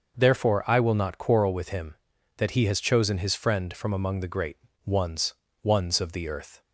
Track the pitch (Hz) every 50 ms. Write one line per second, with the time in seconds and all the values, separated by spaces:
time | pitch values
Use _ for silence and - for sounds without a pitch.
0 | _ _ _ 120 123 127 131 - - 117 104 101 - - 117 127 120 117 110 104
1 | 98 92 - _ - - 120 110 104 98 90 90 87 - 98 90 82 78 - _
2 | _ _ _ _ _ _ _ - 113 101 - 127 117 98 101 - - - 127 117
3 | 110 98 104 90 95 98 - - - 117 107 98 90 87 - - - 110 101 95
4 | 98 95 98 95 92 90 - 95 87 73 - _ _ _ _ _ _ 101 98 98
5 | 92 85 82 80 - - - _ _ _ _ _ - 107 107 101 90 87 85 -
6 | 95 82 85 90 82 76 76 73 - - - - _ _